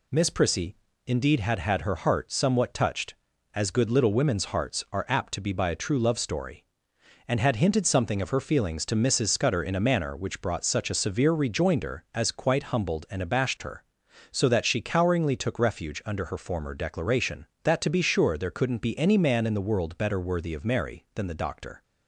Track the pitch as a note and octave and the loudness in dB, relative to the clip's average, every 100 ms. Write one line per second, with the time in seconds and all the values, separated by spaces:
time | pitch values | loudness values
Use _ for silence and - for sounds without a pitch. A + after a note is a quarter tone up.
0 | _ C#3 E3+ - D3+ - E2+ - _ _ | _ 0 0 2 2 2 -4 -8 _ _
1 | - B2 C3+ D3 G2+ A2 D#2+ F#2 D2+ - | -2 2 4 2 0 -2 0 0 0 0
2 | D#3 F2 - - C3+ B2 A#2+ - A#2+ - | 0 0 -2 -2 2 2 0 0 -2 0
3 | - - _ _ _ G#2 G2+ B2 A2 B2 | -10 -12 _ _ _ -4 0 2 4 4
4 | A#2+ G#2+ D3+ G2+ - F2+ C#2 - - G2+ | 4 4 2 0 -2 -2 -2 -8 -6 -6
5 | - B2+ - - G2+ F#2 F2+ E2 - C#3+ | -2 -2 -2 -6 -4 -2 -2 -2 -2 0
6 | A#2 A#2 - D#2 C2 - _ _ _ _ | 2 0 -4 -6 -6 -14 _ _ _ _
7 | _ - - A#2+ C3+ A2 F3 A3 F3+ C3+ | _ -20 -4 2 2 4 2 2 2 2
8 | A#2 G2+ F#2 C3+ - D3+ F#2+ D#2+ - A2 | 2 -2 0 -2 0 0 0 -4 -2 0
9 | B2+ - G#2+ - C#3 F2+ D2+ F#2+ A2+ A#2+ | 2 2 0 0 2 0 0 0 2 2
10 | D2 C#2+ F#2 - F#2 E2+ - A#2+ - F2+ | -2 -6 -8 -6 -4 -4 -2 -2 -2 -4
11 | A2 F#2+ D3 E3 C3+ F#2+ F3+ D3 C2+ C#2 | -2 2 2 2 -2 0 2 2 -2 -10
12 | _ A2+ A#2 - - C3+ - A#2+ F#2+ D#2+ | _ -4 -4 -2 0 0 0 -2 -2 -4
13 | - G2 F2 B2 C3 - - - _ _ | -6 -6 -2 0 -2 -4 -10 -12 _ _
14 | _ - - - C3+ A#2 - A#2 - E3 | _ -20 -12 0 4 4 2 -2 0 2
15 | F3 F3 D3+ C3 A#2+ - A#2 - D#2 D2 | 4 4 2 0 -4 0 0 0 -8 -8
16 | - G2 F2+ F2+ - F2 C#2+ C#2+ D#2+ - | -6 -4 -4 -6 -4 -4 -4 -6 -6 -4
17 | E2+ B2+ - C#2+ - _ - E3 E3 F3+ | 0 0 0 -8 -14 _ 0 0 2 0
18 | D#3+ - C3 D#2 F2+ - B2+ A#2+ A#2 - | 0 2 2 2 -4 -2 -2 0 -2 0
19 | E3 G#3+ D#3+ A#2 A2+ G#2 G2 G#2 D#2+ - | 4 4 4 2 2 0 0 0 0 -2
20 | G#2+ F#2+ F2 F2 E2+ D2+ G#2+ B2 C2+ A#1 | -2 -2 -2 -2 -2 -4 -2 -2 -2 -8
21 | _ - F#2+ D#2+ D#2 - A#1+ - _ _ | _ -6 -6 -4 -6 -6 -14 -14 _ _